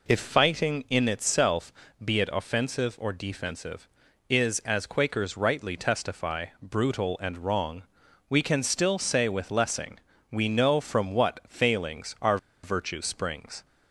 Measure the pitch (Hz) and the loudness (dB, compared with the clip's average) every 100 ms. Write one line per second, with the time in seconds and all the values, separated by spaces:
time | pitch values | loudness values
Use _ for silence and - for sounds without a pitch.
0 | - 117 - 131 151 160 156 147 - 127 | 2 0 4 6 6 4 -2 -2 0 2
1 | 120 101 - - 120 85 - - - _ | 2 0 0 2 2 2 -4 -20 -20 _
2 | 107 110 98 95 - 117 131 - 123 - | 0 2 2 -2 -2 -2 -2 -2 -4 -2
3 | 110 92 98 95 90 82 85 82 - _ | -6 -4 -8 -6 -8 -8 -10 -10 -14 _
4 | _ _ _ 127 117 107 110 107 - - | _ _ _ 2 2 0 -2 -4 -2 0
5 | 143 - 95 98 104 143 104 87 - 110 | 0 0 -4 0 0 0 -4 -2 -2 -2
6 | - - 85 82 85 - 95 110 131 123 | -4 -6 -4 -4 -8 -12 -6 0 0 0
7 | 95 90 95 87 90 104 80 85 - _ | -2 -2 -6 -4 -2 0 -2 -8 -16 _
8 | _ _ _ 139 - 143 127 - 175 196 | _ _ _ 0 2 0 0 0 0 0
9 | - 131 117 95 92 107 113 - 78 - | 0 2 2 -2 -2 0 0 -2 -8 -14
10 | _ _ _ 110 107 110 135 147 - 113 | _ _ _ -2 0 4 4 2 2 0
11 | 95 104 110 - _ - 120 107 82 78 | 2 2 2 0 _ 0 2 2 -2 -8
12 | - - 110 101 _ _ - 92 - 85 | -12 -2 2 2 _ _ -4 -2 -2 -8
13 | - - 90 76 - - _ _ _ | -8 -4 -6 -6 -12 -18 _ _ _